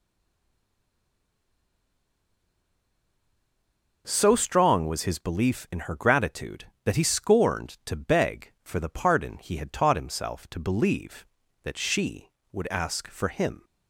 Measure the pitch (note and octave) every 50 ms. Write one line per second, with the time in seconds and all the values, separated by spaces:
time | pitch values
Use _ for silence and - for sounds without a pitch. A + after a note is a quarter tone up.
0 | _ _ _ _ _ _ _ _ _ _ _ _ _ _ _ _ _ _ _ _
1 | _ _ _ _ _ _ _ _ _ _ _ _ _ _ _ _ _ _ _ _
2 | _ _ _ _ _ _ _ _ _ _ _ _ _ _ _ _ _ _ _ _
3 | _ _ _ _ _ _ _ _ _ _ _ _ _ _ _ _ _ _ _ _
4 | _ - - - - G#3 A#3+ - - - - F#3 F3+ E3+ B2 F2+ D#2+ D#2+ D#2+ D#2
5 | - G2 E2 - _ F2+ E2+ F#2 A#2+ B2+ A#2+ - - _ - E2+ - - D#2+ -
6 | - A#2 C3 C#3+ G#2 D#2+ _ - - A1 G1+ - - - _ _ _ - G2+ C#3
7 | E3 - - - _ - G#3 A#3+ G3 G#2 C#2 A1 A#1+ - - _ _ - F2 D2+
8 | C#2+ - D#3 E3+ A#2 B1 A1 - - - _ _ _ - - F2+ D#2 D#2+ _ -
9 | - F3+ E3+ B2 D2+ B1 G#1 - - - F2+ D2+ D2+ C#2 - - D#3 D3+ C3 D#2+
10 | C2 B1+ - - A#1 A#1 A#1+ - - - - F2+ D#2 F#2+ F#2 G#2+ E3 G#3 C3 -
11 | - - - - - _ _ _ _ _ _ _ _ - - - - - - G3+
12 | F#3+ A2 G#1+ - - _ _ _ _ _ - G2+ F2 - F#2 F2+ E2+ E2+ - -
13 | - - - - G2+ F#2+ - - F#3+ C3+ - - _ _ _ _ _